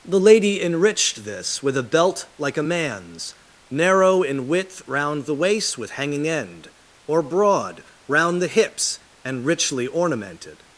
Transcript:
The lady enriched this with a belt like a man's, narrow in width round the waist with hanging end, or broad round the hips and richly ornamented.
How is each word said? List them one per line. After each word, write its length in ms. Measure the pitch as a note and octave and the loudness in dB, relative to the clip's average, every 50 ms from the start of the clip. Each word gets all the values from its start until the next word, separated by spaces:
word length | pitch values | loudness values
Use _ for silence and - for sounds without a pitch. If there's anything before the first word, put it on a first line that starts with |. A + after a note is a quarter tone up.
| _ | _
The 160 | F3 F3+ G3 | 0 0 4
lady 400 | F#3 G#3+ A3 A3+ G3 G#3 G3+ F#3 | 8 8 8 8 8 2 0 0
enriched 640 | F3+ E3+ E3+ E3 F#3 G#3+ G#3 - - - - - - | -2 -2 0 2 2 2 2 0 -2 -2 -4 -6 -12
this 360 | G#3 G2+ F#2 F#2 - - - | -12 -12 -8 -8 -8 -8 -2
with 160 | - C#3 C3 | -2 -2 -2
a 60 | C3+ B2 | -2 -2
belt 420 | A2 - D#3+ E3+ F#3+ F3 - - - - - | 0 2 4 4 2 2 -4 -12 -14 -10 -6
like 180 | D3 C#3 C3+ | -6 -4 -2
a 60 | D#3 | -2
man's, 720 | D3+ D#3 F3 E3+ D#3+ C#3 A2 G2 F2+ E2+ E2+ E2 - - - - _ _ - _ _ _ | -4 -2 -2 -2 -4 -4 -6 -8 -12 -16 -14 -14 -14 -14 -14 -18 _ _ -20 _ _ _
narrow 540 | C3 C#3+ E3+ F#3 F#3+ F#3+ F#3+ F#3 F#3+ F#3 F3 | -2 0 2 4 6 6 6 6 4 4 2
in 240 | C3+ C#3 C#3 B2 | 0 -2 -4 -2
width 340 | C3 E3 F#3 F#3+ F#3 - - - | 0 -2 -2 -2 -4 -14 -18 -10
round 380 | - C3 C#3+ D3 D3 D3+ D3 B2+ | -4 -4 -2 -2 -2 -4 -4 -4
the 100 | D3+ D3+ | -4 -2
waist 420 | C#3 E3+ G3 G#3+ A3 - - - | 0 0 0 0 0 -2 -4 -6
with 140 | B2+ A2 - | -6 -10 -10
hanging 340 | - - C#3 C#3+ D3 C#3+ D3 | -6 -6 -4 -4 -4 -4 -2
end, 460 | D#3+ E3 D3+ A2+ F2+ F2 E2 D#2 - _ _ _ _ _ _ _ | -2 -2 -4 -6 -8 -14 -20 -20 -20 _ _ _ _ _ _ _
or 160 | - D3+ E3 | -2 0 0
broad 640 | D#3 C3 D#3+ F#3+ G#3 G3+ G3 D3 G#2+ F#2 E2+ - - - - _ - | 0 0 0 2 2 4 2 2 -2 -6 -10 -14 -20 -20 -20 _ -4
round 340 | - C#3 D#3 E3 E3+ F3 F3+ | 0 2 2 4 2 0 0
the 60 | F3+ | -2
hips 540 | D#3+ - A3 G3+ - - - - - - - - _ _ _ _ | 0 2 2 2 2 -2 -6 -6 -6 -6 -10 -14 _ _ _ _
and 200 | B2+ C3 B2 A#2+ | -6 -6 -2 0
richly 420 | C#3+ E3+ E3 - - C#3+ B2+ B2 | 0 0 0 0 -2 -2 -4 -4
ornamented. 760 | C3 C3+ E3 F3 E3+ C#3+ A2+ G2+ F#2+ E2+ E2 - D2+ D2+ - - _ _ | -2 -2 -2 0 0 -2 -4 -6 -10 -14 -16 -18 -20 -20 -20 -20 _ _